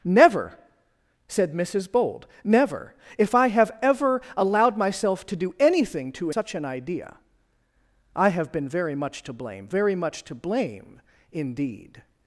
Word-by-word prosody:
'Never!,' 240 - +6 0.7
said 185 -8 0
Missus 180 +3 -3
Bold, 240 +5 -1 0.2
'never. 230 +6 +2 0.2
If 215 +2 +2
I 255 +1 +6
have 225 -1 +4
ever 265 -1 +2
allowed 210 +4 +3
myself 195 -1 -1
to 200 - -6
do 180 0 -4
anything 270 - +2
to 165 +3 -5
such 215 +5 -4
an 160 -5 -5
idea, 130 +6 -8 1.0
I 190 +4 +5
have 170 -5 -3
been 150 -4 -5
very 170 -2 -3
much 140 -1 -6
to 135 - -12
blame, 110 -6 -12
very 200 - +1
much 165 -4 -5
to - - -13
blame, 205 - -5 0.3
indeed.' 135 - -7
190 Hz, 145 wpm, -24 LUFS, 155-220 Hz, 1.0 s, Never